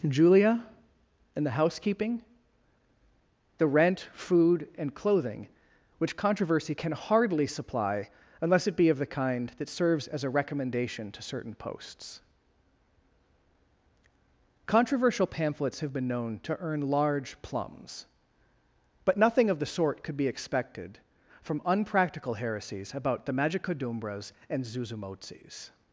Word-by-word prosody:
Julia? 195 - +7 0.7
And 150 - 0
the 145 - -1
housekeeping? 195 - 0 1.4
the 160 - +6
rent, 165 +5 +4
food, 170 -3 +3
and 145 -6 -6
clothing, 200 -4 0 0.5
which 165 - -2
controversy 170 -7 +1
can 160 +1 -3
hardly 200 -4 +3
supply 100 -5 -3 0.3
unless 180 +4 +3
it 205 - -1
be 175 -2 +7
of 160 -4 +4
the 145 - -1
kind 130 -3 -3
that 145 - -6
serves 165 -7 +1
as 150 -2 -6
a 135 - -1
recommendation 125 -6 -2
to - - -15
certain - - -8
posts. - - -12 2.4
Controversial 240 -2 +4
pamphlets 150 -4 -3
have 150 -2 -4
been 130 -2 -3
known 120 -3 -4
to 160 - -3
earn 155 -4 -3
large 145 -2 +1
plums; - - -8 1.0
but 190 - +3
nothing 225 +1 +6
of 185 -5 +1
the 150 - -1
sort 160 -5 -1
could 155 - -8
be 140 -2 +1
expected 120 - -5 0.4
from 150 -2 -4
unpractical 180 - +1
heresies 105 -2 -6
about 135 -3 -2
the 140 - -3
Magicodumbras 125 - -3 0.2
and 130 - -2
Zuzumotzis. 110 -5 -10
150 Hz, 125 wpm, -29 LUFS, 130-180 Hz, 2.4 s, Julia